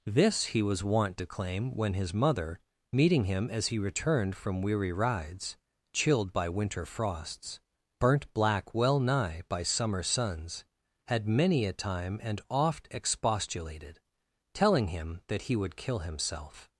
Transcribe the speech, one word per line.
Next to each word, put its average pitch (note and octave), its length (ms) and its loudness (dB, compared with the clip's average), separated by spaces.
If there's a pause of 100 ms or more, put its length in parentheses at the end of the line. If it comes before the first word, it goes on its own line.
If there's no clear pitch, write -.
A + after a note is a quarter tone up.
This D#3 400 2
he A2+ 180 0
was G2+ 200 0
wont G2+ 360 2
declaim F#2+ 640 -4
when G#2 180 0
his F#2 180 -2
mother, G2 460 0 (340)
meeting C#3+ 340 4
him F#2+ 240 0
as A2 180 -2
he A#2 100 -2
returned G2+ 560 0
from F#2 280 -2
weary G2+ 300 0
rides, F#2+ 640 -4 (360)
chilled A2+ 380 2
by F2+ 160 0
winter F#2+ 360 -2
frosts, - 760 -6 (400)
burnt C3+ 340 4
black G#2+ 400 2
well B2 240 4
nigh A#2+ 500 0
by F2+ 140 -4
summer G2+ 400 -2
suns, E2+ 600 -4 (420)
had G#2+ 220 -2
many C3+ 380 4
a F#2 60 -2
time F#2 520 -4
and G#2+ 260 -4
oft D3 400 0
expostulated, E2 1080 -4 (540)
telling F3 340 4
him E2 400 -6
that G#2 140 -2
he B2+ 140 -2
would F#2+ 200 -2
kill A#2+ 240 -4
himself. D2+ 680 -8 (120)